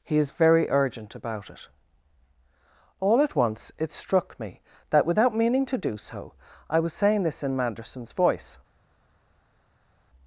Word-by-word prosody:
He 150 Hz, -, -1 dB
is 150 Hz, -2 st, +2 dB
very 165 Hz, 0 st, +4 dB
urgent 125 Hz, -6 st, -1 dB
about 110 Hz, -4 st, -8 dB
it.' -, -, -15 dB, 1.3 s
All 215 Hz, +7 st, +4 dB
at 295 Hz, -, 0 dB
once 115 Hz, -5 st, 0 dB
it 160 Hz, 0 st, -4 dB
struck 185 Hz, -7 st, -1 dB
me 105 Hz, -5 st, -10 dB, 0.3 s
that, 150 Hz, -, +4 dB
without 215 Hz, +8 st, +3 dB
meaning 235 Hz, +4 st, +2 dB
to 260 Hz, -, -2 dB
do 110 Hz, -, -4 dB
so, -, -, -7 dB, 0.4 s
I 160 Hz, -, +3 dB
was 165 Hz, 0 st, -1 dB
saying 205 Hz, +1 st, +2 dB
this 160 Hz, -3 st, -1 dB
in 135 Hz, -1 st, -2 dB
Manderson's 120 Hz, -1 st, -4 dB
voice. -, -, +1 dB
155 Hz, 145 wpm, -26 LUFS, 120-195 Hz, 1.3 s, very